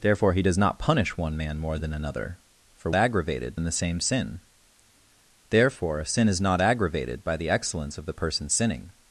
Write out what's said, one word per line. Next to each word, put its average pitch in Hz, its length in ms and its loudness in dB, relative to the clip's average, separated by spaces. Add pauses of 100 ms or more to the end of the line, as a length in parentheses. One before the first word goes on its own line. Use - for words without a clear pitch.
Therefore 104 320 4
He 95 80 4
does 90 160 4
not 101 220 2
punish - 380 0
one 78 200 -4
man 76 200 -4
more 80 220 -2
than 78 140 -4
another, 73 460 -6 (360)
for - 200 -4
aggravated 85 600 0
and 82 120 -2
the 82 40 -2
same 87 280 -2
sin. 92 400 -4 (1080)
Therefore 107 500 2
a 78 60 -6
sin 113 220 2
is 92 140 2
not 92 200 2
aggravated 82 640 0
by 82 140 -2
the 82 120 -4
excellence 76 480 -4
of 78 80 -12
the - 80 -6
person 76 360 -4
sinning. 98 420 -2 (200)